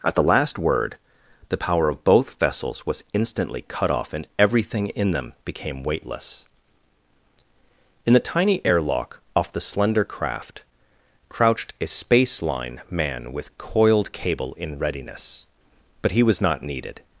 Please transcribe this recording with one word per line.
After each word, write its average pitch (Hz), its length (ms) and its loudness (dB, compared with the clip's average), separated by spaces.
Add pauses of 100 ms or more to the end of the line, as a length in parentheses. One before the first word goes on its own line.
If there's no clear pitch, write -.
At 82 120 0
the 78 80 4
last 113 340 2
word 65 400 0 (520)
the - 80 -2
power 82 320 2
of 73 140 -6
both 107 360 4
vessels - 460 -2
was - 180 -4 (100)
instantly 101 540 -2
cut - 240 -2
off 62 220 -2
and 78 120 -4 (140)
everything 104 500 2
in 101 220 0
them 67 220 -4 (100)
became 69 400 -8
weightless. - 640 -6 (1600)
In 117 80 6
the 123 60 8
tiny 185 460 0
airlock 73 540 0 (160)
off 87 160 2
the - 100 -4
slender 104 440 0
craft - 580 -8 (640)
crouched - 500 0
a 80 80 -4
space - 540 2
line 64 480 -4
man 65 440 -4
with - 240 -10
coiled 110 540 2
cable 69 460 -4
in 78 220 -8
readiness, 69 680 -8 (560)
but 98 120 0
he 117 100 4
was 110 180 2
not 82 220 0
needed. 65 380 -10 (180)